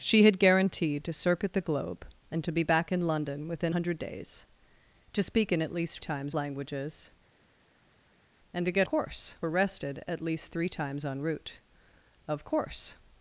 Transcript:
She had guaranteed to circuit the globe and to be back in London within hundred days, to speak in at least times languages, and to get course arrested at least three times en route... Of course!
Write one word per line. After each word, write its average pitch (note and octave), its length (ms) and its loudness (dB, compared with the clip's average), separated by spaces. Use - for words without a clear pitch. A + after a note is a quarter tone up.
She G#3+ 200 8
had G3+ 160 8
guaranteed F#3 640 4
to E3 100 -4
circuit F3 400 0
the G3 80 0
globe C3+ 460 -4
and E3 120 -2
to E3+ 80 -2
be E3 120 0
back E3 280 2
in F3+ 140 0
London D3+ 420 -2
within E3+ 280 -2
hundred F3 240 -2
days, - 460 -10
to G3+ 120 0
speak A3 280 2
in E3 100 4
at D#3+ 120 -2
least E3+ 260 -4
times C#3+ 360 -4
languages, C#3+ 800 -4
and F3 100 -4
to F3 80 0
get F#3+ 160 2
course - 580 -2
arrested E3 640 0
at F3 140 -4
least D#3+ 320 -4
three E3+ 160 -2
times C#3+ 360 -4
en C3+ 140 -4
route... D3+ 400 -4
Of D3+ 160 -4
course! - 500 -4